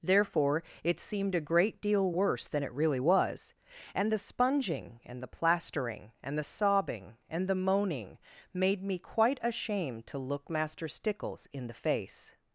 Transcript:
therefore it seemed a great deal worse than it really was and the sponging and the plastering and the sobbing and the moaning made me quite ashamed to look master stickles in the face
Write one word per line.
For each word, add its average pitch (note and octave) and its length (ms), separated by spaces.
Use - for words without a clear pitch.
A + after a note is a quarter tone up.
therefore D#3+ 600
it E3+ 160
seemed G3 360
a E3 60
great E3+ 400
deal G3+ 300
worse F3 380
than C#3+ 160
it A2+ 100
really C#3+ 280
was D3+ 520
and G#3+ 200
the G#3+ 40
sponging G3 880
and B2 180
the B2+ 60
plastering D#3 840
and D3 160
the D3 60
sobbing C#3+ 760
and F3+ 220
the F#3+ 60
moaning F#3 640
made F#3 300
me G3 160
quite A#3+ 420
ashamed F#3 640
to C#3 140
look C#3 320
master D#3 360
stickles C#3+ 640
in B2+ 180
the A#2 60
face - 600